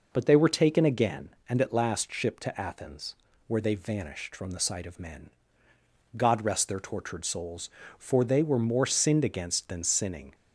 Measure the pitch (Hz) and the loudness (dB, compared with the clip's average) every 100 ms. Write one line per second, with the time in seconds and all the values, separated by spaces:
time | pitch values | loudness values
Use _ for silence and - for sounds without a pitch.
0 | _ 131 117 147 156 - 156 156 156 117 | _ 0 6 6 6 4 4 6 4 4
1 | 107 69 71 _ - 123 - 113 117 104 | 0 0 -14 _ -2 0 2 2 0 0
2 | - - 113 - - - 98 - 73 69 | -4 -2 -4 -4 -8 -6 -8 -8 -14 -12
3 | - - _ _ - 113 107 104 101 107 | -14 -16 _ _ -4 -2 0 -2 -4 -6
4 | 78 - - - 92 90 - 87 87 - | -6 -10 -14 -10 -10 -4 -4 -4 -10 -12
5 | 85 69 76 _ _ _ _ _ _ _ | -14 -14 -18 _ _ _ _ _ _ _
6 | _ 113 120 113 107 95 - 98 - 101 | _ 2 4 4 2 0 -2 -4 -6 -8
7 | - 85 - 90 85 87 - - - - | -8 -8 -6 -6 -8 -10 -14 -16 -20 -20
8 | - 127 120 135 156 127 113 120 135 - | 2 2 4 2 2 2 2 0 0 2
9 | - 151 127 95 87 - - 87 82 - | 2 2 2 -4 -4 -6 -6 -6 -2 0
10 | 101 82 69 _ _ | -2 -6 -14 _ _